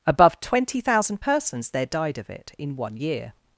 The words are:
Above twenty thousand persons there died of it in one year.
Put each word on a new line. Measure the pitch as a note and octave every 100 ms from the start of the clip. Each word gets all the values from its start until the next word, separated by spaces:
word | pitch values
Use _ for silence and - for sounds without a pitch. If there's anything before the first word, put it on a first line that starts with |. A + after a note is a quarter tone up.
| -
Above | C#3+ E3+ -
twenty | - B3 B3+ B3+
thousand | B3+ A3 G#3 G#3
persons | - D4 - A#2+ A2+
there | C3 C3
died | D#3+ D#3 C3
of | -
it | F#2+ - -
in | D3 C3+
one | A2+
year. | G#2+ D#3 C3 A2+ - _